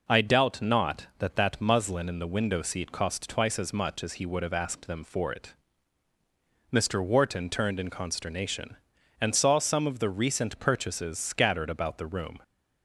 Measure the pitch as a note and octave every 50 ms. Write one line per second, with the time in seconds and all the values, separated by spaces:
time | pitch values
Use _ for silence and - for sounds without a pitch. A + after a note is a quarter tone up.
0 | _ - A#2 A2+ A2 G#2 B2 B2+ C3+ B2+ - - G#2+ G#2+ A#2 A2+ F#2 D2 C#2+ -
1 | - - _ _ G#2 F#2 _ - G2+ G2 - - G#2+ A2 A#2 A#2+ G#2+ G#2 F#2 F2
2 | E2+ F2 F2 E2+ E2+ E2+ F2+ G#2 A#2 G#2+ F#2+ E2+ D#2 - - F2+ F2 - - -
3 | G2+ F#2 - - - - - - A2+ A2 - - F#2+ - - G2+ F#2+ D#2+ - -
4 | - E2+ - - F#2+ F2 F2+ F2+ F2 E2+ F2 E2+ E2+ E2 - - - - E2+ D#2+
5 | D#2 - - F#2+ F2 D2 A#1 - - - - _ _ _ _ _ _ _ _ _
6 | _ _ _ _ _ _ _ _ _ _ _ _ _ _ - A#2 - - - G2
7 | F#2 F2+ A2+ C3+ C#3 - - F#2 F2+ F2 - - A2 G2+ G2 F#2 F2+ F2+ - -
8 | F#2 E2+ - - - E2 D#2+ F2+ G2 - - - - - - - _ _ _ _
9 | _ _ _ _ A2+ A2 G#2+ - - C#3 C#3+ D3+ - - - D3+ D3+ D3 B2+ A#2+
10 | A#2 G2+ F#2 G2 A#2 C3+ - - B2 G#2+ - - - - C3 - - F#2 - -
11 | F2 E2 D#2+ - - - - - B2 G#2+ F#2 D#2+ D#2 D2+ D#2+ D#2 E2+ D#2+ - -
12 | D#2+ D#2 F#2 F#2 E2 D#2 - - - _ _ _ _ _ _ _